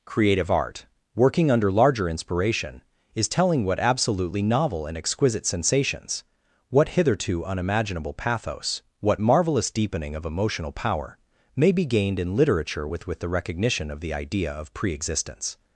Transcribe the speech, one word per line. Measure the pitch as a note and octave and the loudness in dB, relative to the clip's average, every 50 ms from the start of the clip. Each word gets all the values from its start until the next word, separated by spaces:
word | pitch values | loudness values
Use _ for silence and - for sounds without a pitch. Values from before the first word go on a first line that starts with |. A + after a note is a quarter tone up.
| _ | _
Creative | - - A#2 A2 G2+ G2 F#2 E2+ F2 | -4 0 2 4 4 4 2 2 0
art, | F#2+ D#2+ C2+ A#1+ - - - _ _ _ _ _ _ | 0 0 0 -2 -8 -16 -20 _ _ _ _ _ _
working | G#2 B2 C3 - F3 E3 D3 | 4 4 4 4 4 4 4
under | B2 A#2 G#2 G2 | 4 4 2 2
larger | F#2+ G#2+ B2 C#3+ C3+ A2 F#2 E2+ | 4 6 4 4 4 2 -2 -2
inspiration, | D#2+ D#2+ - - F2+ F2 F#2 A2 G#2+ - - D2 B1+ B1 _ _ _ _ _ _ _ | -4 -6 -6 -4 -2 0 0 0 -2 -2 -6 -8 -12 -16 _ _ _ _ _ _ _
is | A2 A2 | -4 -4
telling | - - - F3+ F3+ E3+ C#3 G#2 | 0 2 2 2 4 2 2 2
what | F#2 F#2 - | 0 0 2
absolutely | F#2+ A#2+ B2+ B2+ - - G#2+ F#2 F#2 E2+ E2+ G2+ | 2 0 2 2 0 0 0 0 -2 -2 -2 0
novel | G2+ G#2+ A#2 C3+ E3 C#3+ G2 D#2+ D2+ | 0 2 2 2 0 -2 -4 -4 -6
and | D2+ E2 | -6 -8
exquisite | E2 - - - - C#3+ B2+ A2 G2 - | -6 -6 -6 0 2 2 2 2 0 -4
sensations, | - - F2 E2 - C3 C#3 C3+ - - - - - - - _ _ _ _ _ _ _ _ _ _ | -2 -4 -2 0 0 0 0 0 -2 -4 -8 -8 -8 -8 -8 _ _ _ _ _ _ _ _ _ _
what | B2 C#3 D#3 - | 4 4 4 4
hitherto | - F3+ F3 C#3+ G#2 - - - F2+ E2+ D#2+ | 2 2 2 2 2 0 -2 -2 -2 -2 -2
unimaginable | F#2 F#2+ F#2 F2 F#2+ G2+ A2 A2 G#2 F#2+ E2 D2+ D2+ D2 | -4 -4 -4 -2 0 0 0 0 -2 -4 -6 -6 -8 -10
pathos, | - - A#2+ A#2+ A2 - D#2+ C#2 - - - - - _ _ _ _ | -6 -4 -4 -4 -4 -4 -8 -10 -6 -6 -6 -6 -8 _ _ _ _
what | - G#2 F#2+ E2+ | 2 2 2 4
marvelous | G#2+ A2+ B2+ E3+ F3 E3 D3+ A#2+ F#2+ - | 4 6 6 6 4 4 2 0 0 0
deepening | _ A2+ A2 G2 - F2 D#2 D2 D2+ | _ 0 -2 0 -2 -6 -6 -4 -6
of | D#2+ D#2+ | -6 -6
emotional | D#2+ D#2+ F2+ G#2 A2 - - E2 D2 | -4 -2 -2 -2 -2 -2 -4 -6 -8
power, | - - - A#2 F#2+ D#2 C#2 - - _ _ _ _ _ _ _ _ | -8 -4 -2 -2 -2 -2 -4 -8 -14 _ _ _ _ _ _ _ _
may | B2+ C#3+ G3 | 2 4 4
be | F3+ F#3+ F3+ | 4 2 0
gained | B2+ A#2+ G#2+ G2 G2 G2 F#2 | 2 2 2 2 2 0 -2
in | F2 F2 F#2+ | -2 0 2
literature | A#2 D#3 D#3 G#2 E2 D2+ - - D#2+ D2 | 2 4 4 4 0 0 -4 -6 -6 -6
with | D2+ E2 E2 - | -6 -6 -6 -6
with | - E2 _ | -8 -6 _
the | - F2 | -4 -2
recognition | F2+ F2 - - E2+ E2 G#2 B2 - - D#2+ D2+ | -2 -2 -4 -4 -4 -2 0 0 0 -2 -4 -6
of | D2 D2 | -6 -8
the | E2+ D#2 | -6 -6
idea | D2+ D2 D2 C#2+ - G2+ F2 D2 | -6 -6 -6 -4 -2 -2 -2 -2
of | D2 D2+ D2+ - _ | -4 -8 -12 -12 _
pre | - - G2 | -4 -2 -2
existence. | D#2 C#2+ - - D#2+ - - - - _ - - - _ _ _ _ | -2 -4 -6 -4 -4 -4 -6 -8 -10 _ -12 -12 -12 _ _ _ _